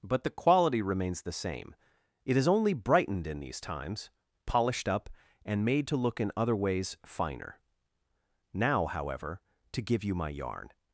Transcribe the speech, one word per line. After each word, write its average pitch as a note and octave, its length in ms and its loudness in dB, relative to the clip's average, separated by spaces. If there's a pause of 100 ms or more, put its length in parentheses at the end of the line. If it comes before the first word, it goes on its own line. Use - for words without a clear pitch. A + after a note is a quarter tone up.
But B2 200 0
the D#3 60 -2
quality E3 520 4
remains F#2 400 0
the F2+ 100 -8
same. - 440 -8 (500)
It B2+ 120 2
is C3+ 100 4
only G#3 260 4
brightened G#2 540 2
in D2 120 -4
these C2 220 -10
times, D#2+ 480 -6 (360)
polished A#2+ 420 0
up, G2+ 220 -2 (340)
and G#2 220 0
made C#3 240 2
to D3+ 100 0
look B2 220 0
in G#2 160 0
other A#2 200 2
ways F#2+ 500 0
finer. - 540 -6 (920)
Now, A2 340 2
however, D2 540 -6 (320)
to - 80 -4
give G#2+ 220 0
you G2 120 0
my E2 140 -2
yarn. A#1+ 420 -8 (220)